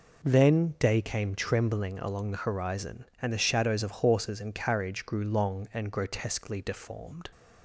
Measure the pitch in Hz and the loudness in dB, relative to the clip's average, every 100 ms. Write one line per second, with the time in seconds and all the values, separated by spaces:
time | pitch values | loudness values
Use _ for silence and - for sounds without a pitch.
0 | - - 147 127 139 160 165 - 113 110 | -20 -4 4 6 8 6 2 2 4 4
1 | 104 113 101 98 - 117 113 107 98 95 | 2 -2 -2 -2 0 2 2 0 -2 -4
2 | 101 101 104 98 - 98 90 95 87 117 | -4 -4 -4 -4 -4 -2 -2 -4 -6 -12
3 | - _ 123 110 - 120 113 107 104 - | -18 _ -2 0 2 2 2 0 -2 2
4 | 123 110 - 101 104 - - 110 95 98 | 4 4 0 -6 -8 -4 -2 0 -2 -6
5 | - 110 104 107 101 95 104 113 104 104 | -4 -4 0 2 0 -2 -6 -6 -4 -4
6 | 98 - 113 - - 101 98 - - 107 | -4 -4 -6 -6 -6 -6 -6 -8 -10 -12
7 | 113 165 - - - - | -12 -14 -16 -18 -20 -20